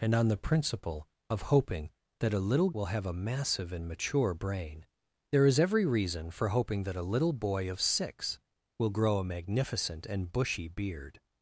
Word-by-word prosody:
And 115 0 +3
on 115 0 +4
the 110 - +3
principle 105 - -1 0.2
of 110 -3 -2
hoping 90 - +2 0.3
that 115 -2 +1
a 105 - +2
little 140 - +3
will 100 -2 -3
have 110 -3 -3
a 90 - -3
massive 100 -1 -1
and 85 -2 -6
mature 100 - +1
brain, 85 -3 -6 0.4
there 140 -1 +6
is 140 +1 +7
every 200 +5 +5
reason 90 - 0
for 110 +6 -1
hoping 110 -3 0
that 95 -1 -5
a 90 - -4
little 125 - +2
boy 100 - -2
of 90 - -8
six - - +1 0.4
will 110 - +2
grow 105 0 +2
a - - -2
magnificent 90 0 -2
and 95 -4 -5
bushy 125 -9 0
beard. 85 -5 -8
100 Hz, 185 wpm, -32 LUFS, 90-120 Hz, 0.4 s, is